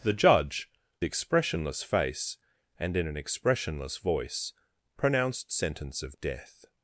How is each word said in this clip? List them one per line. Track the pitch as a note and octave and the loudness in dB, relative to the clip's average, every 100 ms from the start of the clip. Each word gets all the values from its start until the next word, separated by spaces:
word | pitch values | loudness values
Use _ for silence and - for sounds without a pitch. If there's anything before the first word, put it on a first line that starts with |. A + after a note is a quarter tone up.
The | A2 | 0
judge, | G#2 F#3 G#2+ D2 - - _ _ _ | 6 8 8 4 -6 -10 _ _ _
expressionless | D#2+ - - E3 D#3 E2+ D2+ C#2 | -2 -2 2 0 2 -2 -2 -4
face | - G2 C#2 C2 - - _ _ _ _ | 0 0 0 -2 -8 -8 _ _ _ _
and | F2+ F2+ | -2 0
in | D#2+ | -2
an | D2 | -4
expressionless | C#2+ - A#2+ B2+ - D2+ C2+ - | -4 -2 0 0 -2 -6 -6 -4
voice, | F#2 D2+ A#1+ - - _ _ _ _ - | -2 -2 -2 -6 -8 _ _ _ _ -2
pronounced | C#3 C3 B2+ B2+ - | 2 2 0 -2 -4
sentence | - E2+ D2+ C#2+ - | -2 -2 -2 -8 -6
of | C#2 - | -8 -6
death. | D2 B1 - - - _ | -6 -6 -12 -20 -20 _